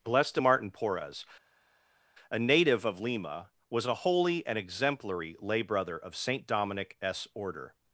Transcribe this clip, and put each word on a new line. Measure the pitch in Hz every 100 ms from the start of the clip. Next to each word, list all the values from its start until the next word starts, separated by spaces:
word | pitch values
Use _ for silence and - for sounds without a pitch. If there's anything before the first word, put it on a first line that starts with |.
Blessed | - 131 147 -
Martin | 131 131 107
Porres, | - 110 90 73 71 - - _ _ _ _ _ _ _ - -
a | 110
native | 120 151 165 117
of | 113 92
Lima, | 117 117 80 80 95 _ _
was | 117 120
a |
holy | 113 185 180 175 170
and | - 110
exemplary | 90 90 139 139 104 90 80 85
lay | 101 113
brother | 110 101 90 82
of | 92 -
Saint | - 131 -
Dominic | 110 104 98 95 -
s | 95 92 -
order. | 113 98 78 62 _ _